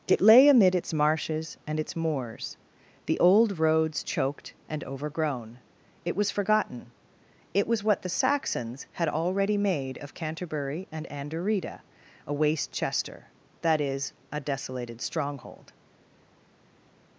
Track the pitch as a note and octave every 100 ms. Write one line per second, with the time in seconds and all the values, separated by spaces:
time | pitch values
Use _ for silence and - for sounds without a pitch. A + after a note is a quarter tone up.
0 | - F#3 G#3 A#3 C#4+ C4 F#3+ F3+ - D#3
1 | D3+ D#3 - D#3 D#3+ - - D#3 D3+ E3+
2 | E3 C#3+ A#2+ A2 - - _ _ _ _
3 | - D#3+ F3+ G3+ A3+ E3+ D#3+ D#3+ D#3+ D3+
4 | - - C3+ C#3+ - - - D3+ - C3+
5 | D3 D#3 D#3 B2+ A2+ A#2+ _ _ _ _
6 | F3 F3+ G#3 - G3 G#3+ - A#2+ B2 _
7 | _ _ _ _ _ G3+ - A3+ G3+ G3+
8 | F3+ - - C#4 - C#3 A#2 C3 - -
9 | E3+ D#3 F3 F#3+ G3 G#3 G3+ D#3+ C3+ B2+
10 | C#3+ - D#3 E3 E3+ D#3 C#3 D#3+ F#3 D#3+
11 | D3+ C#3+ C#3+ D#3+ F#3+ G#3 G#2+ F2 _ _
12 | - - - D3 D3+ D3+ - - C#3 -
13 | - - - _ _ _ E3 D#3 C#3+ C3+
14 | - _ _ D3+ C#3 C3+ - B2+ A#2+ A#2
15 | - D#3+ C#3+ C#3+ G2+ - - _ _ _
16 | _ _ _ _ _ _ _ _ _ _
17 | _